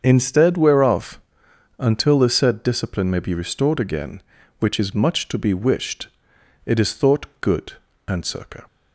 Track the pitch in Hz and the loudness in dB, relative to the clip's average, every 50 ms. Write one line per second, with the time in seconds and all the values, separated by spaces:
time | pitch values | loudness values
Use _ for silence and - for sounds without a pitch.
0 | - 131 127 127 - - - 151 160 175 175 180 156 151 143 139 135 123 101 87 | 6 6 4 4 4 2 2 4 4 4 4 4 4 4 4 4 4 4 2 0
1 | - - - - _ _ _ _ _ _ _ _ _ _ _ - 139 117 110 - | -4 -10 -20 -20 _ _ _ _ _ _ _ _ _ _ _ -2 0 0 0 2
2 | - 147 147 139 127 120 - - 143 127 110 104 _ 123 120 - - - - - | 2 2 4 4 4 2 2 2 2 2 0 0 _ -4 -2 -2 -6 -6 -4 -2
3 | 95 92 92 90 90 92 87 85 85 - - - 135 147 156 147 113 92 78 76 | -2 0 -2 -2 -2 -4 -4 -4 -6 -8 -4 -2 -2 -2 0 -2 -4 -4 -4 -6
4 | 71 - 87 95 _ _ _ _ _ _ _ _ 110 107 - - 104 95 95 101 | -6 -8 -12 -16 _ _ _ _ _ _ _ _ -4 -2 -2 -2 -4 -2 -2 0
5 | 110 160 175 - - _ - 104 87 104 95 90 110 131 120 - - - - _ | 0 0 0 -4 -8 _ -8 -4 -2 -2 -2 0 0 0 0 0 -4 -10 -12 _
6 | - - _ _ _ _ _ _ _ _ _ _ _ - 117 110 107 - - - | -14 -20 _ _ _ _ _ _ _ _ _ _ _ -2 0 0 0 -2 -2 0
7 | - 135 143 151 - _ _ _ - 104 90 - - - - - _ _ _ _ | 2 2 2 0 -4 _ _ _ -2 -2 -2 -2 -4 -12 -20 -20 _ _ _ _
8 | _ - 98 87 - - - - - _ - - - _ _ _ _ _ | _ -8 -6 -6 -6 -8 -12 -12 -16 _ -18 -20 -20 _ _ _ _ _